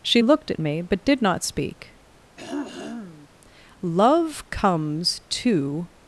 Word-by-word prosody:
She 235 - +5
looked 300 +6 +4
at 160 - -4
me, 155 +1 -2
but 180 +2 -3
did 275 -3 +3
not 185 -4 +1
speak. - - -6 1.9
"Love 250 - +3
comes 165 -4 0
to 165 - -1
185 Hz, 110 wpm, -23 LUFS, 165-245 Hz, 1.9 s, She